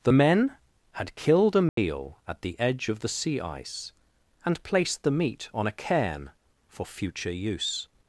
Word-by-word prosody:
The 120 - +6
men 170 - +6 0.4
had - - -7
killed 195 +7 +5
a - - +7
meal 90 - -1
at - - -9
the 90 -2 -7
edge 125 +1 0
of 110 0 -3
the 115 - -3
sea 150 -5 -1
ice 75 -7 -8 0.5
and 175 -2 -1
placed 185 -3 +1
the 150 - +3
meat 150 -5 -1
on 105 -1 -1
a 105 - -3
cairn 70 -8 -1 0.4
for - - -9
future 90 - -6
use. 95 +1 -3
125 Hz, 170 wpm, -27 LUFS, -, 0.5 s, a